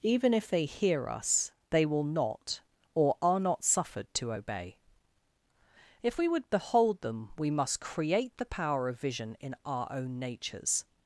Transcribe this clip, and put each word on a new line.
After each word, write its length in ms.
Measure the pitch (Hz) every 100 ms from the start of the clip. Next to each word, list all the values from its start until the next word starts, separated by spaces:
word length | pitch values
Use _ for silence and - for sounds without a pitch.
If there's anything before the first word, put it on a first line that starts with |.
Even 300 | 220 247 254
if 160 | 226 -
they 160 | 175
hear 420 | 151 - 196 151 120
us 440 | 113 - - - _ _
they 160 | 160
will 180 | 156 151
not, 560 | 147 160 113 - - - _ _ _
or 200 | - 143 -
are 180 | 175 190
not 240 | 185 -
suffered 440 | - - - - 98
to 200 | - 120
obey. 440 | 110 104 101 90 - _ _ _ _ _ _ _ _ _ _ - _
If 180 | 240 294
we 120 | 339
would 200 | 339 -
behold 500 | 196 - 233 226 202
them 300 | 113 113 110 -
we 140 | 151
must 300 | 147 131 -
create 560 | - - 156 190 254 -
the 80 |
power 440 | 254 - 156 139 127
of 120 | 120
vision 360 | 139 120 110 110
in 140 | 139 127
our 260 | - 127 -
own 280 | 135 127 127
natures. 680 | 127 120 - 104 - - - _